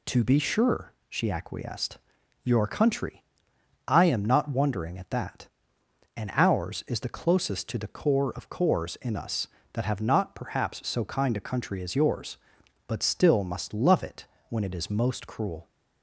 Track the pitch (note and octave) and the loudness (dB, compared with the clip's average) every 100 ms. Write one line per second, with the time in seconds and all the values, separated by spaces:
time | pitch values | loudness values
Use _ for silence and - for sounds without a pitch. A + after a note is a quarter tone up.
0 | - B2 A2+ C#3+ - - A#3+ - - _ | 0 0 4 2 2 2 2 2 -4 _
1 | _ - A2 E2+ - F#2 F#2 - - - | _ -4 -2 -4 -6 -10 -8 -8 -8 -10
2 | _ _ _ _ B2 A#2 G#2 - A3+ - | _ _ _ _ 0 2 2 2 2 2
3 | E2 - _ _ _ _ _ _ - C#3+ | -6 -8 _ _ _ _ _ _ 2 4
4 | F3+ A2+ G#2 C3+ D3 B2+ C#3+ G#2+ E2 F2+ | 6 4 4 2 2 0 0 0 -4 -8
5 | - B2 G2+ _ - _ _ _ _ _ | -4 -4 -4 _ -20 _ _ _ _ _
6 | _ - G#2+ - F#3 A#2 F2 - - B2 | _ -10 -4 2 4 4 -2 -8 -6 -4
7 | A#2+ - - F3+ - F#2+ - A2 G#2 - | -4 -2 2 2 0 -6 -4 -6 -6 -2
8 | D3 C#3 C#3 - - - F3 F#2+ E2 - | 0 2 0 -4 -12 -2 2 2 0 -6
9 | A#2+ G2+ - - - _ _ - G#2+ G#2 | -4 -4 -4 -8 -8 _ _ -4 -2 -2
10 | G#2+ D3+ G3 - - C3+ A2+ - - B2 | 2 2 2 -10 -6 -2 -4 -4 -6 -4
11 | G#2+ - C3+ G#2 - B2+ - F#2+ F2+ C3+ | -4 -2 -2 -2 -4 -6 -4 -6 -4 2
12 | D3 - - - _ _ _ _ - G#2+ | 2 0 -8 -16 _ _ _ _ -6 -4
13 | - - F3+ A2+ F#2 F2+ - G#2+ C#3 D3+ | -2 4 6 6 2 -6 -6 0 4 4
14 | - - - _ _ A2+ G2+ F2 - G#2 | 0 -12 -20 _ _ -4 -2 -4 -2 0
15 | B2 - - - G#2 D#2+ - _ _ _ | 0 -2 -12 -6 -6 -6 -12 _ _ _